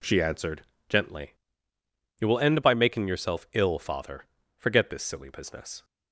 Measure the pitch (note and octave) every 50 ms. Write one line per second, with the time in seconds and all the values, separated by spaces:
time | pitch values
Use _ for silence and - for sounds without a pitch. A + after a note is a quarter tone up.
0 | - - G#2 F#2 D#2+ D#2+ D#2+ - - E2 D#2 - - _ _ _ _ _ - G#2
1 | F#2+ - - D2+ D2 - _ _ _ _ _ _ _ _ _ _ _ _ _ _
2 | _ _ _ _ A2+ G#2+ A#2 A#2+ C#3+ D3 D#3 D3+ - C#3 B2 A#2 A#2+ A2+ - A2+
3 | G#2 F#2+ F#2 F2+ - G#2+ G#2 G2 - _ - A#2 G2+ F#2 E2 D2 - - D2+ C#2
4 | - - C#2+ - - _ _ _ _ _ _ _ - B2 A#2 A#2+ G#2+ - D2 -
5 | - - - C#2 C2+ C2+ - - C#2+ - - - - - - - _ _ _ _
6 | _ _